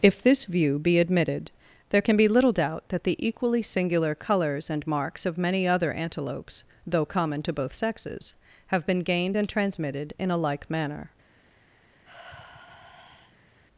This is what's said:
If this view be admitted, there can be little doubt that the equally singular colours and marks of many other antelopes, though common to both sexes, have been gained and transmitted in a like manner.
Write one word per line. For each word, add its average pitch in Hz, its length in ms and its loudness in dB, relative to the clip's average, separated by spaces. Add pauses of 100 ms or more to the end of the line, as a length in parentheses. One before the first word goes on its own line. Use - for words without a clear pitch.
If 202 220 4
this 269 220 6
view 151 340 0
be 170 180 4
admitted, 165 540 0 (400)
there 202 100 4
can 214 160 4
be 214 100 6
little 240 260 4
doubt 160 360 -2
that 180 140 -4
the - 160 0
equally 233 420 -2
singular 170 540 0
colours 151 520 0
and 151 200 -2
marks 151 400 -2
of 165 100 -2
many 180 300 0
other 175 240 2
antelopes, 147 720 -6 (240)
though 165 180 2
common 151 380 -2
to 156 100 -4
both 135 220 -4
sexes, - 580 -4 (340)
have 180 200 -2
been 185 160 0
gained 180 340 0
and 214 120 0
transmitted 156 680 -4
in 185 120 -2
a 175 80 0
like 147 320 -4
manner. 151 420 -6 (2750)